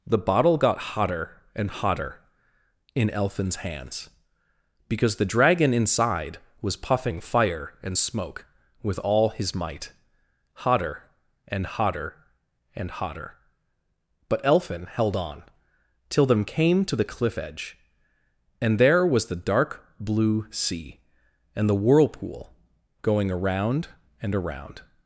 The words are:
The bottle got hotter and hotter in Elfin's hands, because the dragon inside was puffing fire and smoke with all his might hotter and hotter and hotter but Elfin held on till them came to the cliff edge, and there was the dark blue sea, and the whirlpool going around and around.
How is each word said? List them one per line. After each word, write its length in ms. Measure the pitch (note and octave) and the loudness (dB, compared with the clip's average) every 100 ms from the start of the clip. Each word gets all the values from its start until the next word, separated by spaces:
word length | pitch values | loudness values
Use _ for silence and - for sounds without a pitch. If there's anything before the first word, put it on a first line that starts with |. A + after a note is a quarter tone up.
The 120 | - A2+ | 0 0
bottle 400 | - G2 D#3 D#3 | 2 4 4 4
got 380 | B2+ - - | 2 0 -6
hotter 420 | G#2+ G2 F2 E2+ - _ | -2 -2 -2 -8 -12 _
and 140 | - G2+ | -6 -6
hotter 520 | - G#2 E2+ C#2 - _ _ _ _ _ _ _ | -2 -2 -2 -4 -10 _ _ _ _ _ _ _
in 140 | - A2 | -2 0
Elfin's 480 | G#2 G2+ - F#2+ - | 0 -2 -2 -4 -4
hands, 520 | F#2 D2+ B1+ - - _ _ _ _ _ _ _ _ | -6 -8 -10 -12 -12 _ _ _ _ _ _ _ _
because 280 | A2+ A#2 - | 0 0 2
the 140 | F#2+ | 0
dragon 420 | A2+ C#3+ F3+ C#3+ | 4 4 4 2
inside 640 | A#2+ A2 - A#2 F2 D2+ D#2+ _ _ | 4 2 2 0 0 -6 -12 _ _
was 140 | G#2 | -6
puffing 460 | - - C3 - E2+ | -6 -2 -2 0 -6
fire 540 | - B2 G#2+ E2 C#2+ _ | -2 2 2 -2 -10 _
and 140 | F#2+ | -4
smoke 500 | F#2+ - A2 E2 - - _ _ _ | -2 -2 -4 -8 -12 -18 _ _ _
with 160 | G#2+ F2+ | -4 -2
all 300 | G2+ G#2+ A2 | 2 4 4
his 240 | - F#2+ | 0 -6
might 380 | F#2+ E2 C#2 - _ _ _ _ _ _ - | -4 -6 -8 -16 _ _ _ _ _ _ -6
hotter 380 | B2+ B2 E2 - _ _ _ _ - | 0 0 -2 -8 _ _ _ _ -8
and 180 | G2 | -6
hotter 500 | F#2 - G#2 D#2+ D#2 - _ _ _ _ _ | -4 -2 -2 -2 -10 -12 _ _ _ _ _
and 160 | - F2+ | -10 -10
hotter 440 | - F2 D#2+ - - _ _ _ _ _ _ _ _ _ | -6 -8 -8 -14 -18 _ _ _ _ _ _ _ _ _
but 160 | A2+ | 0
Elfin 420 | C3+ E3+ - E2+ E2+ | 4 2 2 -10 -8
held 280 | - A2 | 0 0
on 280 | G2 E2 C#2+ - _ _ _ _ _ _ | 0 -6 -10 -18 _ _ _ _ _ _
till 160 | - | 2
them 180 | C3+ A2 | 4 4
came 400 | G#2 - D#3+ F3+ | 2 2 4 4
to 140 | F#3+ A2+ | 2 0
the 80 | |
cliff 320 | G#2 - A#2 F2+ | -2 0 -2 -2
edge, 400 | D2+ D2+ - - _ _ _ _ _ _ _ _ | -10 -10 -14 -16 _ _ _ _ _ _ _ _
and 160 | A2+ G#2+ | 0 4
there 300 | B2+ F3 F3+ | 6 6 4
was 200 | A#2+ - | 2 0
the 100 | F2 | -4
dark 480 | - G#2 D3+ - _ _ | 0 0 0 -6 _ _
blue 440 | G#2 G#2+ A2 G#2+ G#2+ | -2 2 2 0 -4
sea, 480 | - - E2+ C#2+ - _ _ _ _ _ | -6 -6 -6 -10 -20 _ _ _ _ _
and 140 | - G#2+ | 0 2
the 120 | G2+ | 4
whirlpool 680 | G#2+ D3 D3 - F#2 - - _ _ _ _ _ | 6 6 6 0 -12 -12 -16 _ _ _ _ _
going 300 | - G#2 G2 | 0 2 0
around 560 | F2+ F#2+ F#2 G#2+ C#3 - - _ _ | 0 -2 0 0 -2 -6 -14 _ _
and 140 | G#2 | -4
around. 460 | G2 E2+ C#2 C#2+ - - _ | -2 -4 -8 -14 -18 -20 _